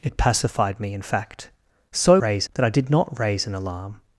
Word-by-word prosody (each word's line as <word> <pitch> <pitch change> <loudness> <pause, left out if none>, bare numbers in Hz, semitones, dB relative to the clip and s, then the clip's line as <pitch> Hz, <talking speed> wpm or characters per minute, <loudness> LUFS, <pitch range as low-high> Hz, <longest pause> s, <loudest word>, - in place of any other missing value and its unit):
It - - -6
pacified 100 -1 +1
me, 100 -1 -7
in 100 - -9
fact, - - -6 0.4
so 180 +2 +6
raise, 100 -2 -1
that 130 - +1
I - - +3
did 130 +4 0
not 150 -2 +1
raise 100 -3 -1
an 100 - -7
alarm. 95 +2 -9
100 Hz, 200 wpm, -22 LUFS, 100-130 Hz, 0.4 s, so